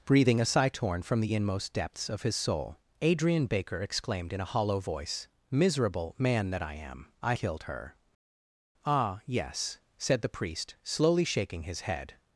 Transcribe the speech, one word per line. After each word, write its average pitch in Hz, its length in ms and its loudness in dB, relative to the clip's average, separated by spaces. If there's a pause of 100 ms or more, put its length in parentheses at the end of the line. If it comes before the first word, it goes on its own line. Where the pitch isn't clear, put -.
Breathing 127 380 6
a 117 40 4
sigh 135 240 4
torn 87 340 -2
from 117 180 2
the 110 140 2
inmost 101 380 -2
depths - 360 -4
of - 140 -6
his 113 120 0
soul, 76 420 -2 (260)
Adrian 160 420 4
Baker 95 360 -2
exclaimed 90 520 -4
in 98 80 -4
a 92 100 -6
hollow 104 280 2
voice: 78 480 -6 (240)
"Miserable 127 680 2
man 120 320 2
that 92 140 -2
I 76 100 -8
am! 73 360 -12 (120)
I 123 140 0
killed 85 300 -4
her!" 65 300 -8 (920)
"Ah, 117 400 0
yes," 95 500 -4 (220)
said 127 240 2
the - 100 -4
priest, - 500 -6
slowly 170 420 2
shaking 92 400 -4
his 85 160 -8
head. 69 340 -6 (200)